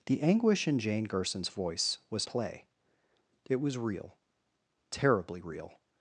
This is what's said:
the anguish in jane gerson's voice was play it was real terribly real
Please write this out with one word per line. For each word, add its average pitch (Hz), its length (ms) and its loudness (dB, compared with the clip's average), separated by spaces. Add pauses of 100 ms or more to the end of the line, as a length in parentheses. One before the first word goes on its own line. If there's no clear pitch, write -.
the - 160 2
anguish 208 460 4
in 143 120 2
jane 107 260 0
gerson's 92 440 -4
voice 85 500 -4 (100)
was 107 180 -4
play - 400 -6 (840)
it 131 120 2
was 143 160 -2
real 113 400 -4 (800)
terribly 92 480 2
real 80 320 -10 (280)